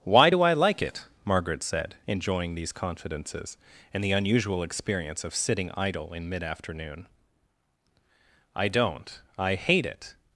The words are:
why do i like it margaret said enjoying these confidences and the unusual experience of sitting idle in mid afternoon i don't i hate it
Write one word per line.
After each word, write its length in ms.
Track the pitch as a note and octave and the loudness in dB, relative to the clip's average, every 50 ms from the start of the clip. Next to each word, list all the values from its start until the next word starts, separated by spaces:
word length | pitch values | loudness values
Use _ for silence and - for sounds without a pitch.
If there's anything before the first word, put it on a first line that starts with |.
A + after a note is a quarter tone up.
| _ | _
why 260 | - G2 A#2+ C#3+ | 8 8 8 10
do 140 | F3 F#3 F3+ | 10 6 6
i 120 | F3 E3+ E3 | 4 4 4
like 280 | D3 E3+ G#3 G3+ - | 4 2 2 2 0
it 240 | - C#2 - - - - _ _ _ | -4 -4 -4 -10 -16 -16 _ _ _
margaret 380 | G#2 F#2+ F#2 E2+ E2+ D#2+ D2 - | 2 2 2 2 0 -4 -4 -4
said 320 | - - D#2+ D#2+ - - - _ | -4 -4 -4 -4 -6 -12 -14 _
enjoying 500 | - G#2+ F#2+ - G#2 F#2 F2+ F2 E2+ E2+ | -4 -4 -2 0 -2 -2 -2 -2 -4 -6
these 160 | E2+ E2 - | -6 -8 -8
confidences 840 | - - - F2+ E2 - - D#2+ D#2+ D2+ D2+ - - - - - - _ _ - - - - _ - | -6 -6 -6 -6 -6 -8 -8 -8 -8 -8 -8 -8 -10 -10 -10 -12 -14 _ _ -20 -20 -20 -20 _ -4
and 100 | G2+ G2+ | -2 0
the 80 | G2 | 2
unusual 520 | G2 G2 G2 G2 A2+ B2 G2 G2+ F#2+ F2+ F2 | 2 2 4 4 4 4 4 2 -2 -2 -2
experience 600 | D#2+ - - - - G2+ F#2 D#2+ D2 D#2 - - | -4 -6 -6 -4 -2 -2 -2 -2 -6 -8 -8 -8
of 100 | - - | -6 -6
sitting 380 | - - - A2+ G2 F#2 F2 - | -4 0 0 0 0 -2 -4 -4
idle 380 | F#2 G2 G2 F2+ E2 D2+ D#2 E2+ | -2 -2 -2 -2 -4 -8 -8 -10
in 160 | E2+ E2+ E2+ | -8 -6 -6
mid 140 | F#2 F2+ E2+ | -6 -6 -6
afternoon 640 | D#2+ D#2+ - - - E2 D#2+ D#2+ D2+ D2 D#2+ F#2 _ _ _ _ _ _ _ _ _ _ _ _ _ _ _ _ _ _ _ _ _ _ _ _ _ _ _ _ _ _ | -6 -8 -8 -8 -10 -10 -10 -10 -10 -12 -14 -16 _ _ _ _ _ _ _ _ _ _ _ _ _ _ _ _ _ _ _ _ _ _ _ _ _ _ _ _ _ _
i 120 | - G2+ | -2 -2
don't 540 | G#2 F#2 A#2+ A#2+ G2 D#2 - - - - - - _ _ | 0 2 2 2 2 -2 -6 -14 -18 -20 -20 -20 _ _
i 180 | - F#2+ F#2 F#2+ | -2 0 0 0
hate 300 | F2+ - - F3+ F#3 C3+ | 0 2 2 2 2 2
it 300 | - - _ - - - _ _ _ _ | -4 -8 _ -16 -20 -20 _ _ _ _